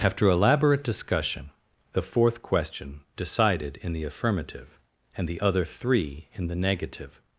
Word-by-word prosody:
After 100 +1 +3
elaborate 140 +10 +5
discussion 105 - -2 0.4
the - - +1
fourth 120 0 +2
question 70 -8 -3 0.2
decided 70 -2 +1
in 85 - -4
the 80 -1 -4
affirmative 75 - -4 0.4
and 90 - -2
the 85 0 -6
other 95 -2 +2
three 80 - -1
in 90 -5 -4
the 85 - -5
negative. 95 +1 -3
90 Hz, 140 wpm, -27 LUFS, 80-115 Hz, 0.4 s, elaborate